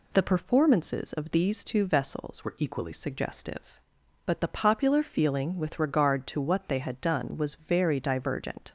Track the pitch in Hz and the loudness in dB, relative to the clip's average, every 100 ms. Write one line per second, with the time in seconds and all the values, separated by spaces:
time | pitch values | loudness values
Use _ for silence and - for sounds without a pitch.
0 | _ - 185 180 - 254 311 202 - - | _ 0 2 -2 4 4 6 4 2 -6
1 | - - 151 165 185 214 - 214 196 147 | -4 -6 0 2 2 -2 -2 0 2 2
2 | 139 - - - - - 139 - 82 - | 0 -8 -10 -8 -8 -4 -4 -2 -6 -6
3 | 147 135 - - - - - - _ _ | -6 -4 -6 -4 -8 -10 -12 -20 _ _
4 | _ _ - 170 - - 214 220 269 285 | _ _ -4 -2 -2 2 2 2 2 2
5 | 294 - 151 139 143 185 156 - 151 151 | 0 0 2 0 -2 -4 -6 -2 0 2
6 | 143 135 131 151 139 185 - 135 135 127 | 2 2 -2 -4 0 -2 0 -4 -4 -4
7 | 165 143 117 147 151 - - 175 175 139 | -2 -2 -2 -4 -4 -4 -2 0 2 0
8 | 135 131 135 120 - - - | 0 -2 -2 -4 -6 -10 -14